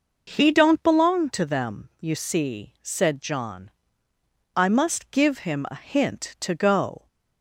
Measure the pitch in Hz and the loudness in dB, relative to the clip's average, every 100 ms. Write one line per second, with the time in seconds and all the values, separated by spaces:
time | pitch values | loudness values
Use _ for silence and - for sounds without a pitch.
0 | _ _ - - 294 311 311 320 330 320 | _ _ -10 2 4 6 6 4 4 4
1 | 330 370 294 - 151 143 120 107 120 _ | 2 2 -2 -4 -2 -2 -4 -8 -16 _
2 | 160 156 - 175 143 107 - _ - - | -6 -6 -4 -4 -4 -8 -14 _ -12 0
3 | 170 139 - 143 113 92 95 _ _ _ | 0 0 -6 -6 -6 -12 -18 _ _ _
4 | _ _ _ _ _ - 185 233 330 - | _ _ _ _ _ 0 2 2 0 -4
5 | - 262 294 262 180 143 139 - - 285 | -4 2 2 0 -6 -6 -6 -12 -4 0
6 | 220 - - - - 170 202 196 123 - | 0 -4 -14 -10 -6 0 2 2 -2 -8
7 | _ _ _ _ | _ _ _ _